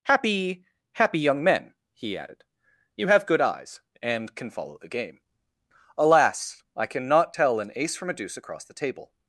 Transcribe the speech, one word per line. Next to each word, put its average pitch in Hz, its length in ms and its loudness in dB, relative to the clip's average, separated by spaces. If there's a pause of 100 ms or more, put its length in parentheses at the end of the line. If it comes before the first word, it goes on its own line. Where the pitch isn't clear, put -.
Happy, 196 600 0 (280)
happy 208 260 2
young 143 240 2
men!" 135 300 2 (200)
he 101 240 -8
added. - 260 -14 (540)
"You 180 100 -2
have 202 180 4
good 156 160 2
eyes, 80 400 -4 (200)
and 117 340 -6
can 123 140 -12
follow 73 280 -12
the 87 100 -20
game. 107 340 -10 (760)
Alas! 151 680 4 (120)
I 110 100 -2
cannot 135 500 0
tell 127 300 0
an 104 140 -8
ace 147 200 -6
from 180 140 -8
a 175 40 -6
deuce 101 240 -10
across - 280 -14
the - 80 -20
table." - 400 -8 (160)